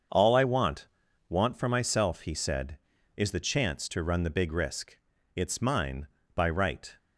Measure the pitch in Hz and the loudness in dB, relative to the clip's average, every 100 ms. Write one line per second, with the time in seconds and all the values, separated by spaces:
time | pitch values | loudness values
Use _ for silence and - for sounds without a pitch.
0 | _ 92 107 123 131 127 98 76 - _ | _ 6 6 6 4 2 0 -2 -14 _
1 | _ _ _ 85 117 120 127 123 120 113 | _ _ _ 0 0 0 0 0 0 0
2 | 98 78 - 76 - 67 67 76 _ _ | 0 -2 -8 -4 -2 -2 -4 -12 _ _
3 | _ - 101 90 - 143 110 71 - 95 | _ -4 -2 -2 -2 0 -2 -4 -6 -4
4 | 80 87 85 78 87 85 73 - - - | -2 0 0 0 0 0 -2 -6 -14 -20
5 | _ _ _ - 90 - 120 135 69 67 | _ _ _ -6 -4 -2 -2 0 -2 -6
6 | 69 _ _ - 85 80 95 64 - - | -12 _ _ -2 0 2 -2 -2 -14 -20
7 | _ | _